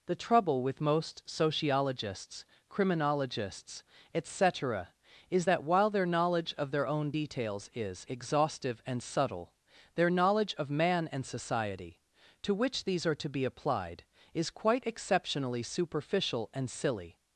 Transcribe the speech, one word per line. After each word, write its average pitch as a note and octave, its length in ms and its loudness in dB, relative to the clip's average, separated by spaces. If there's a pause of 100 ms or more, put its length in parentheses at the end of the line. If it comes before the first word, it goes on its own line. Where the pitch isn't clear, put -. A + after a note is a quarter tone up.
The F3 80 0
trouble E3+ 480 2
with C3 180 -2
most D#3 480 0
sociologists, C#3 1120 0 (260)
criminologists, D3 1120 0 (320)
et E3 100 0
cetera, B2+ 680 0 (360)
is F3+ 160 2
that E3 220 2
while F#3 240 4
their G3+ 160 2
knowledge E3+ 520 2
of C#3 140 -2
their C#3+ 160 2
own D3 240 0
details B2+ 640 -4
is G2+ 360 -6
exhaustive C3+ 760 0
and B2 180 -4
subtle, G2 520 -2 (400)
their F3 160 4
knowledge F#3+ 440 2
of C#3+ 140 -4
man E3 380 2
and C3+ 180 -6
society, G#2 760 -6 (400)
to G3+ 100 0
which A#3+ 320 0
these F3+ 220 0
are D#3 80 2
to D#3 140 -6
be C3+ 160 -2
applied, G#2 580 -2 (320)
is D#3+ 160 -2
quite A#3+ 360 0
exceptionally C#3 760 -2
superficial D#3 920 -2
and C3 160 -4
silly. G2+ 500 -4 (160)